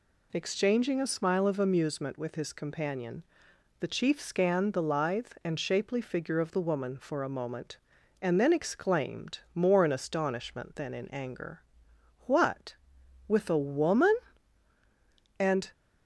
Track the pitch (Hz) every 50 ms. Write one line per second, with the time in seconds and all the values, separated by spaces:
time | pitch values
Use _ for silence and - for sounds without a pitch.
0 | _ _ _ _ _ _ - 175 - - - - 202 196 208 233 247 277 269 262
1 | 269 - - - 214 185 185 190 196 202 190 202 202 190 185 175 160 156 - -
2 | 147 135 - - 151 156 - 165 147 - - - 156 147 143 160 156 143 139 127
3 | 120 117 120 165 - _ _ _ - - _ _ _ _ _ _ - 160 - -
4 | 240 262 294 - - - - - 185 175 175 180 196 208 196 185 165 151 147 143
5 | 151 165 185 220 247 - - - _ 170 160 151 - - 190 196 208 - 247 240
6 | 220 - - 175 165 - 160 160 165 165 - 190 170 165 156 139 131 127 135 135
7 | - - 156 143 139 135 135 127 123 120 120 120 - _ - _ _ _ _ _
8 | _ _ _ _ - 180 175 185 226 302 349 302 - - - - - 196 180 156
9 | 131 - 113 113 - - - - _ _ _ 170 175 185 202 196 180 151 135 131
10 | - - - 165 156 143 120 123 - - - 127 - - - - 147 123 127 120
11 | 120 - - 139 135 127 127 - - - 160 - _ _ _ - _ _ - _
12 | _ _ _ _ - - 262 330 339 143 95 - _ - - _ _ _ - -
13 | - - - - - - 208 214 - - 170 151 143 139 139 143 151 165 196 240
14 | 330 403 440 494 - - _ _ _ _ _ _ _ _ _ _ _ _ _ _
15 | _ _ _ _ _ _ _ _ 196 190 190 190 190 - - _ _ _ _ _
16 | _